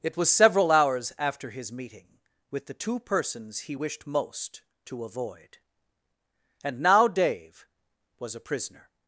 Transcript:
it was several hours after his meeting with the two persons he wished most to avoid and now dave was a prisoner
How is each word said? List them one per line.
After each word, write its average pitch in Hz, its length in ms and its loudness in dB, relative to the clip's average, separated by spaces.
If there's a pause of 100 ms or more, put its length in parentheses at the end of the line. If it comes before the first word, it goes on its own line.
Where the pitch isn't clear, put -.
it 160 160 -4
was 165 140 2
several 190 400 6
hours 139 480 4
after 139 320 -4
his 107 200 -12
meeting 110 480 -14 (300)
with 139 160 -6
the 139 80 -12
two 233 260 -6
persons 214 600 -4
he 147 140 -8
wished 143 340 -8
most - 560 -4 (220)
to 120 180 -10
avoid 104 560 -10 (1040)
and 135 180 -6
now 202 280 6
dave 131 580 -2 (520)
was 113 160 -8
a 117 60 -12
prisoner - 500 -8 (160)